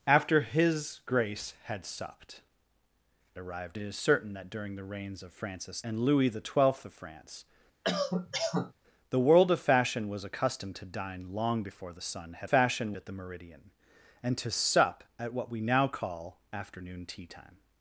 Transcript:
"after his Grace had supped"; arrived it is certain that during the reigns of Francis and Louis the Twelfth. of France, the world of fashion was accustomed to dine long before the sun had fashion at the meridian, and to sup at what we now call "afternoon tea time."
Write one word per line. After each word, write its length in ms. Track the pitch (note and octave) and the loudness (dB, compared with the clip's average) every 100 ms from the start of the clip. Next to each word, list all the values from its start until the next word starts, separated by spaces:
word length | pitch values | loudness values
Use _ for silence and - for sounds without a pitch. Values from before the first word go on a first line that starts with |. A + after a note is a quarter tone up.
| - | 6
"after 340 | D3 - D#3 | 4 6 2
his 580 | G#2+ C#3+ E3+ D#3 D3 - | 4 2 2 2 -6 -12
Grace 480 | - B2+ G#2+ G#2+ - - | -2 0 0 -4 -10 -14
had 220 | - G#2 | -10 -8
supped"; 560 | - - F#2 - - - _ _ _ _ _ _ _ _ _ - | -8 -10 -12 -12 -20 -20 _ _ _ _ _ _ _ _ _ -14
arrived 400 | F2+ F2 F2 G#2+ | -10 -8 -8 -8
it 60 | |
is 160 | G#2 G2 | -8 -2
certain 360 | - C#3+ G#2+ | 4 4 2
that 180 | G2 F#2 | -10 -8
during 240 | A2 G#2 G2 | -8 -8 -8
the 80 | |
reigns 400 | G2 G2+ G2 F#2+ | -8 -8 -8 -10
of 100 | F2+ | -14
Francis 500 | - G#2 F#2 - F#2 A#2 | -10 -8 -8 -10 -8 -4
and 140 | A2 | 0
Louis 300 | B2 C#3+ C3 | 4 4 4
the 100 | G#2+ | 0
Twelfth. 460 | - - C3+ C3 G2+ | 0 4 4 4 -12
of 80 | |
France, 500 | - E2+ D#2 - - - _ _ _ - E4 C#5+ F#3 - - E5 - - _ _ _ _ | -14 -16 -16 -16 -18 -20 _ _ _ -2 -2 -2 -2 -4 -4 -2 -2 -4 _ _ _ _
the 100 | B2+ | 2
world 320 | B2+ E3+ F3+ | 8 8 8
of 80 | E3 | 4
fashion 480 | - B2+ B2 A#2+ G#2 | 6 4 4 -2 -4
was 160 | G2+ | -6
accustomed 500 | G2 - C3 - G2 | -8 -2 -2 -2 -8
to 100 | - | -10
dine 480 | F#2+ F#2+ F#2+ F#2 F2+ | -10 -8 -8 -8 -8
long 300 | G2+ A#2 A#2 | -2 0 0
before 300 | G2 - F2+ | -4 -10 -14
the 80 | E2+ | -10
sun 320 | - F#2+ E2+ | -10 -10 -12
had 180 | E2+ | -12
fashion 480 | - C3+ B2 - A2 G2+ | 4 4 4 0 -4 -6
at 80 | |
the 80 | - | -10
meridian, 600 | G2 F#2 F2 F2 D2 F#2+ _ _ _ - _ | -10 -10 -12 -14 -18 -20 _ _ _ -20 _
and 140 | B2 B2+ | -2 -2
to 120 | A#2 | -2
sup 540 | - - F3 G2+ - - - | -2 4 6 4 2 -20 -10
at 140 | A#2 | -6
what 160 | B2 A2+ | -6 -6
we 100 | A#2 | -4
now 280 | A2 B2+ C#3 | 2 4 4
call 520 | - G2+ E2+ E2+ - _ | 0 -4 -6 -10 -16 _
"afternoon 500 | G2+ G2 - F2+ F2+ | -10 -10 -12 -10 -10
tea 220 | F2 - F2 | -12 -12 -14
time." 320 | - - F2 _ _ | -16 -20 -20 _ _